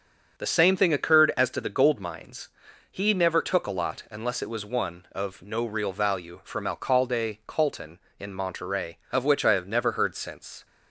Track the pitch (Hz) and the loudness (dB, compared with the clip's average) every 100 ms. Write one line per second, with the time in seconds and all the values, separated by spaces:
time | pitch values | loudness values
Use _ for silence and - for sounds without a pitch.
0 | _ _ _ _ 107 - 175 190 180 147 | _ _ _ _ -2 4 4 6 2 2
1 | - 160 151 - 127 - 113 - 143 120 | 6 6 6 4 0 0 -4 4 4 4
2 | 90 85 85 - - _ - - _ - | -4 -8 -14 -16 -16 _ -20 -20 _ -2
3 | 208 190 170 160 - 185 - 92 85 - | 0 2 4 2 2 0 0 -2 -2 -4
4 | - 107 117 120 104 113 101 120 92 85 | -12 -6 -4 -4 -4 -6 -4 -2 -2 -6
5 | - - 98 - 98 113 117 107 104 92 | -10 -6 -6 -6 -6 -4 -2 -2 -4 0
6 | 104 95 85 87 - 110 101 87 - 127 | 0 0 -6 -14 -8 -4 -4 -4 2 2
7 | 127 120 113 101 - - 151 - 78 85 | 2 0 -2 -6 -6 0 0 -2 -14 -14
8 | _ _ 101 95 95 90 92 98 85 85 | _ _ -8 -4 -4 -4 -4 -4 -4 -10
9 | _ 131 131 139 117 98 90 113 120 107 | _ -2 2 2 4 2 0 -2 0 0
10 | 101 85 - 76 - - _ _ _ | -2 -2 -10 -12 -16 -18 _ _ _